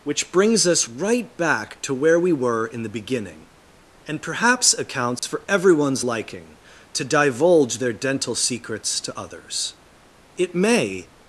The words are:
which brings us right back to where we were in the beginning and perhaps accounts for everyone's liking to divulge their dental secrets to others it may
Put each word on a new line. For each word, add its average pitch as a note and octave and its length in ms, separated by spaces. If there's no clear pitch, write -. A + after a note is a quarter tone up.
which - 280
brings G3+ 340
us E3+ 240
right F#3 500
back C3+ 440
to C#3 120
where D#3+ 260
we F3 140
were A#2+ 340
in A#2 160
the A2+ 60
beginning G#2 580
and D3+ 140
perhaps A#3 560
accounts B2 500
for - 220
everyone's D3 560
liking G2 560
to D#3 120
divulge C#3+ 760
their B2 140
dental C3 420
secrets - 680
to - 180
others - 580
it F3+ 180
may F3 540